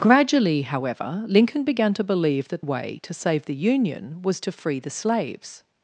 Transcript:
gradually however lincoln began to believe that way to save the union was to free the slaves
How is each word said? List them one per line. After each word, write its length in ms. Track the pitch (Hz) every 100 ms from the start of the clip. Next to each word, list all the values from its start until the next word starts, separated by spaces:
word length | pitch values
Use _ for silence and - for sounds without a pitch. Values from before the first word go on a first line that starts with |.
gradually 600 | 214 262 285 285 196 147
however 600 | 127 139 127 113 117 180 226
lincoln 360 | 196 233 302
began 300 | 277 240 214
to 100 | 202
believe 440 | 202 185 156 139 135
that 160 | 170
way 400 | 143 127 113 107
to 120 | -
save 320 | 165 180 156 -
the 100 | 139
union 640 | 196 269 202 123 107 165
was 160 | 185 180
to 100 | -
free 280 | - 165 135
the 100 | 139
slaves 760 | - 214 233 139 - - - _ _